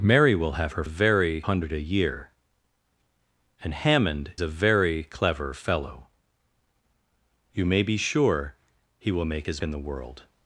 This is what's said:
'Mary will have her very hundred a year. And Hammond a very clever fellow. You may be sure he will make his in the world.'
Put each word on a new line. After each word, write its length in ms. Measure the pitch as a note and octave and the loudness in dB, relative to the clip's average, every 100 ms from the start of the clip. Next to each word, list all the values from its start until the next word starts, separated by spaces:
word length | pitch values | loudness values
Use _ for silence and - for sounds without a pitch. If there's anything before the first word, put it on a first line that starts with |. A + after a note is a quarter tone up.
'Mary 320 | G2+ B2+ D3 | 6 6 6
will 200 | F#2+ D#2+ | 4 0
have 200 | D#2 D#2+ | -2 -4
her 100 | - | -4
very 560 | D#2 D#2+ G#2+ G#2 E2+ D#2+ | -8 2 4 4 2 -2
hundred 300 | F2+ F#2 D#2+ | -2 -2 -2
a 80 | D#2 | -6
year. 520 | D2+ G2 D#2+ B1 - _ _ _ _ _ _ _ _ _ _ _ _ _ | -2 0 0 -4 -16 _ _ _ _ _ _ _ _ _ _ _ _ _
And 100 | F2 | -8
Hammond 600 | D#2 D3+ D3+ F#2 D2 D2 - | -2 2 2 2 -2 -8 -6
a 60 | E2 | -6
very 560 | D#2+ G#2+ G#2+ F2+ D#2+ | 0 2 4 2 -2
clever 500 | D#2+ - F2+ D2 C#2+ | -8 -2 0 0 -8
fellow. 540 | C#2 - E2 C#2 B1+ - _ _ _ _ _ _ _ _ _ _ _ _ _ _ | -6 -2 -2 -2 -14 -20 _ _ _ _ _ _ _ _ _ _ _ _ _ _
You 120 | - | -2
may 180 | F2 F#2+ | 2 2
be 140 | G#2 G#2+ | 2 -2
sure 580 | - D3+ C3+ D2+ D2 - _ _ _ _ | -2 0 2 0 -4 -14 _ _ _ _
he 140 | A2 | -4
will 140 | F2 | -2
make 240 | D#2+ D#2 D2+ | -2 -4 -6
his 160 | D#2 | -6
in 80 | D#2+ | -6
the 80 | D2 | -6
world.' 460 | C#2+ C#2 B1 C2+ _ _ | -8 -10 -12 -16 _ _